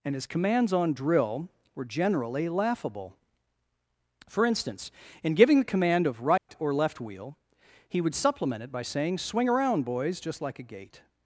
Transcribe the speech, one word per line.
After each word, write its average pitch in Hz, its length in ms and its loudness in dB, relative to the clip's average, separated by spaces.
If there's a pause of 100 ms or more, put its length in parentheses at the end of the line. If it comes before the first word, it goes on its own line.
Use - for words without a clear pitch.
And 139 120 -4
his 135 120 -8
commands 202 460 0
on 175 200 2
drill 139 560 0 (260)
were 131 100 -6
generally 147 640 -2
laughable. 165 640 -4 (1120)
For 214 180 2
instance, 220 440 -4 (340)
in 160 120 0
giving 262 240 8
the 262 60 2
command 175 420 2
of 117 160 -4
right 165 360 0
or 147 140 -2
left 151 260 0
wheel, 110 380 -10 (500)
he 180 140 -2
would 165 140 0
supplement 143 480 0
it 131 80 -12
by 123 100 -4
saying, 151 360 -2
"Swing 240 320 -2
around, 240 340 2
boys, 127 360 -2
just 160 220 -8
like 139 180 -8
a 131 40 -12
gate." 101 380 -16 (240)